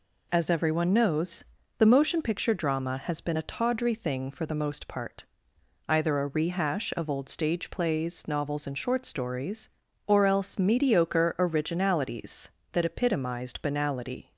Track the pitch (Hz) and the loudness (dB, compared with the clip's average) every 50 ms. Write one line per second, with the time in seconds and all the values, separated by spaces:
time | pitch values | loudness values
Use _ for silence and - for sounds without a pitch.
0 | _ _ _ _ _ _ - 170 160 - 170 156 165 160 156 165 170 175 190 233 | _ _ _ _ _ _ 0 0 2 2 2 2 2 0 2 2 2 2 4 4
1 | 240 190 156 151 175 - - - - - - _ _ _ _ _ 214 220 240 277 | 4 4 2 0 -2 -2 -6 -10 -12 -16 -20 _ _ _ _ _ 6 8 8 8
2 | 302 - - 330 - - 202 - - - 220 175 - 143 135 135 131 131 131 135 | 6 4 0 -2 -2 -2 -4 -2 0 -2 0 0 0 0 0 0 -2 -4 -4 -4
3 | - - 165 - - 175 160 156 156 - - - 226 240 240 220 240 240 226 - | -4 -4 -6 -4 -2 -2 -2 -2 -4 -6 -4 -2 -2 0 0 0 0 -2 -2 -2
4 | - 160 135 131 131 135 - - 165 147 156 151 151 147 147 - - - - 131 | -4 -4 -2 -2 -4 -6 -4 -6 -4 -4 -2 -2 -2 -2 -4 -6 -12 -10 -8 -8
5 | 120 - _ - - _ _ _ _ _ _ _ _ _ _ _ _ - 156 160 | -8 -8 _ -18 -20 _ _ _ _ _ _ _ _ _ _ _ _ 0 0 0
6 | 147 156 147 143 139 143 - 160 160 175 180 190 160 147 147 208 - - - - | 2 2 0 0 -2 -2 -2 -2 -2 0 -2 -2 -2 -2 -2 -4 -4 -4 -4 -4
7 | 160 151 143 135 139 - - - 165 151 165 175 - - - - 170 165 160 156 | -2 -2 -4 -4 -4 -8 -6 -2 -2 -2 -2 -4 -6 -10 -4 -2 0 0 0 0
8 | 160 170 - - - - 151 147 147 143 147 151 - 139 139 - - 247 254 262 | -2 -4 -6 -8 -6 -4 -2 -2 -2 -2 -4 -6 -6 -8 -8 -6 -2 -2 -2 -2
9 | - - - - 123 123 127 127 135 170 220 - - - _ _ _ _ _ _ | -2 -6 -6 -4 -4 -4 -4 -4 -4 -6 -6 -8 -10 -14 _ _ _ _ _ _
10 | _ - 208 202 202 196 196 196 190 - - - 185 190 226 254 277 269 226 175 | _ 2 4 6 6 4 4 2 0 -2 -2 0 2 4 4 4 4 6 6 4
11 | 165 - - 165 165 170 - - 180 175 156 151 151 - 170 175 190 196 185 156 | 4 4 2 2 2 2 2 0 0 2 2 0 0 0 -2 0 2 2 2 0
12 | 135 - 120 - - - - - - - _ _ _ _ - 175 165 170 - - | 0 -2 -4 -8 -10 -12 -14 -14 -14 -18 _ _ _ _ -2 0 0 0 0 0
13 | 240 247 202 147 131 127 123 120 127 127 - - - 147 143 147 147 147 139 127 | 0 0 2 0 -2 -4 -4 -4 -6 -8 -8 -4 -4 -2 -2 0 0 0 -2 -4
14 | 120 117 127 - - _ _ | -6 -6 -8 -10 -12 _ _